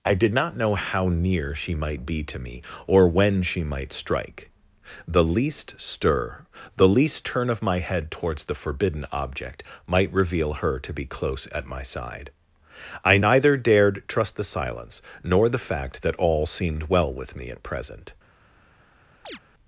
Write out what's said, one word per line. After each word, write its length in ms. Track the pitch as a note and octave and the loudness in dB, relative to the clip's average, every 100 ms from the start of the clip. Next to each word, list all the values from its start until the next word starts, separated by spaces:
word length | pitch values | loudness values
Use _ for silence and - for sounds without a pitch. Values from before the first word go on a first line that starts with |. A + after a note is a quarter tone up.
I 120 | F#2+ | 2
did 180 | G2 A2 | 2 4
not 240 | A#2+ E3 A2 | 2 -2 -2
know 160 | A2 | 0
how 360 | G2+ - G2 F#2 | 0 -2 0 2
near 440 | E2+ F2+ F2+ C#2+ | 2 2 0 -2
she 220 | D#2 - | -6 -4
might 320 | D#2+ D2+ D2 C#2 | -4 -4 -6 -4
be 160 | D#2+ | -4
to 160 | D2+ D#2+ | -4 -8
me, 240 | A#1+ A#1+ - - - | -10 -12 -14 -16 6
or 200 | F#2+ F2+ | 8 8
when 360 | E2 G2+ G2 | 6 4 2
she 200 | F2 F#2 | 0 -2
might 300 | D#2 C#2 C#2 | -4 -6 -4
strike. 560 | - - D2+ - - - _ _ _ - - - | -6 -2 -4 -4 -16 -20 _ _ _ -20 -18 0
The 160 | F2 | 2
least 520 | E2 F#2+ C#3+ - - - | 4 2 0 -4 -6 -6
stir, 680 | - - F2+ C2+ A1+ - - - - | -4 0 0 0 -4 -12 -20 -20 -16
the 120 | - F#2+ | 4 6
least 360 | G#2+ D3+ - | 6 2 0
turn 280 | - C3 B2 | -4 -4 -2
of 100 | A2+ | -2
my 180 | G#2+ F2+ | -2 -2
head 300 | E2+ F2+ D#2 | -2 -4 -6
towards 360 | - E2+ D#2 | -6 -6 -6
the 100 | - | -8
forbidden 500 | D2+ D#2 C2 G2 D2+ C2+ | -6 -6 -2 -2 -2 -6
object, 520 | C#2 C2+ - B1+ - - - | -6 -6 -8 -12 -14 -20 -20
might 260 | - F2+ F#2+ | 0 0 2
reveal 440 | F#2+ F2+ F2 D2+ | 0 0 0 -2
her 240 | D2 E2 C2+ | -2 -4 -4
to 140 | - | -6
be 120 | C#2+ | -8
close 420 | C2+ - D#2 C2+ - | -10 -6 -6 -4 -8
at 160 | D#2 C2 | -10 -10
my 160 | C2 | -10
side. 480 | C2 - A#1+ G1+ - _ _ _ _ - - - | -6 -6 -8 -12 -16 _ _ _ _ -20 -16 -2
I 140 | F#2+ G2+ | 4 6
neither 400 | G#2 C3 C#3+ C#3 | 6 6 6 4
dared 460 | A#2 G#2 G2+ G2 - | 6 6 6 2 -4
trust 300 | - A2 - | -2 -2 -2
the 60 | |
silence 580 | G2+ - B1+ A#1 A#1 - - - | -4 -2 -4 -8 -12 -16 -16 -12
nor 280 | F2 F#2 A#2 | 2 4 4
the 80 | B2 | 2
fact 440 | - D2+ C2 - | -4 -4 -4 -4
that 140 | E2+ - | -4 0
all 300 | F2 D#2 D#2 | 2 2 0
seemed 380 | - F2 D#2 | -2 -2 -2
well 280 | D#2 F2+ D2+ | 2 2 2
with 240 | C2 B1+ C#2 | -4 -10 -10
me 140 | B1 | -12
at 120 | A#1 | -12
present. 520 | - B1+ A1+ G#1+ - - _ _ _ _ _ _ _ _ _ _ - - _ _ | -8 -8 -8 -14 -20 -20 _ _ _ _ _ _ _ _ _ _ -18 -18 _ _